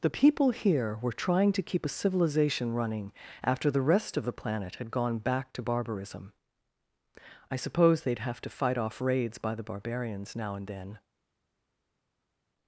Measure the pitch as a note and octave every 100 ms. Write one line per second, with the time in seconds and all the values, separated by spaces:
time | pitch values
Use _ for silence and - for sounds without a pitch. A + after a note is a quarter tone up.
0 | D#3 - D4 D4 C4+ A3+ G#3 D3 A2+ A2
1 | A#2+ - - F3 G3+ F#3+ - F3+ D3 -
2 | G3 F#3 E3 D3 D3+ - A#2+ A#2 A2+ A2
3 | G2 - - - - C3 D3+ C3+ C3 G3
4 | - - A2+ - A#2 G#2+ F#2 - A#2 B2
5 | A#2+ A2+ B2+ B2+ C3 - A#2+ A#2+ A2+ G2+
6 | G2+ G2 G2 _ _ _ _ _ _ _
7 | _ - - - _ C3 C#3 - E3+ D#3+
8 | C3 A#2+ A2 B2 - - C3 B2+ A2+ -
9 | C3 C3 A#2 - A2 A2 G#2+ G2+ A#2 B2
10 | A#2+ G2 G2 A#2 G#2+ G2 G2 G2 F#2 G#2+
11 | _ _ _ _ _ _ _ _ _ _
12 | _ _ _ _ _ _